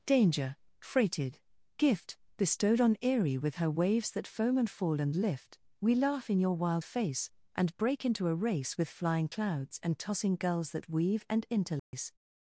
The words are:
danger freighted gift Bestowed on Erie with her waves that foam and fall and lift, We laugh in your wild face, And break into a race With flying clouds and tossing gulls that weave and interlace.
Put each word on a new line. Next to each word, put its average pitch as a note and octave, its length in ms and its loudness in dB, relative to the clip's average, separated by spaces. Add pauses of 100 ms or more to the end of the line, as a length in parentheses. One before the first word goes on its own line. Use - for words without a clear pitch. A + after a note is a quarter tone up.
danger D#3+ 500 4 (240)
freighted E3+ 600 -2 (380)
gift - 400 0 (200)
Bestowed G#3 420 2
on A3+ 220 4
Erie G#3+ 360 2
with C#3+ 200 -2
her E3 120 0
waves F#3 440 0
that F#3+ 120 -4
foam B3 340 0
and A#3 120 0
fall D#3 300 -2
and C#3+ 120 0
lift, F3 460 -4 (220)
We A3+ 120 2
laugh C4+ 380 0
in F#3+ 80 4
your F#3 160 2
wild E3+ 300 0
face, F3+ 480 -4 (260)
And F3+ 220 0
break B3+ 260 -2
into G#3+ 240 0
a E3 60 0
race E3+ 420 -2
With E3 140 -2
flying E3 400 -2
clouds D#3+ 560 -4
and E3+ 160 -2
tossing G3 380 -2
gulls E3+ 340 -2
that D#3+ 180 -6
weave F3 400 0
and A3 220 -2
interlace. E3+ 600 -4 (300)